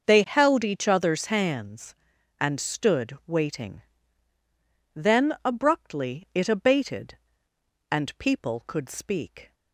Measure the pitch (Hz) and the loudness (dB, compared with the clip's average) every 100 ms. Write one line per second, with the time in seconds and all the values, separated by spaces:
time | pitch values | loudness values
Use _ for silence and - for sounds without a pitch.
0 | - 214 196 285 285 269 214 196 - 185 | 6 6 6 4 4 4 0 -2 0 2
1 | 175 156 - 214 185 131 101 107 - _ | 2 -2 -2 -2 -2 -4 -8 -14 -20 _
2 | _ _ _ _ 143 143 - - 226 151 | _ _ _ _ -4 -2 -6 -2 0 0
3 | 113 135 - 165 147 - 107 98 _ _ | -2 -12 -4 -2 -2 -6 -12 -14 _ _
4 | _ _ _ _ _ _ _ _ _ 156 | _ _ _ _ _ _ _ _ _ -2
5 | 156 226 294 - 254 240 285 339 _ 151 | 2 4 2 -2 -4 0 0 0 _ -6
6 | 127 127 _ 180 185 214 262 277 - 104 | -6 -6 _ -2 0 2 2 2 0 -10
7 | 120 - _ _ _ _ _ _ _ 151 | -12 -20 _ _ _ _ _ _ _ -4
8 | 143 - 269 269 127 117 - 160 131 - | -4 -6 -4 -4 -4 -8 -6 -8 -8 -16
9 | - 190 113 - - _ _ | -8 -8 -8 -16 -20 _ _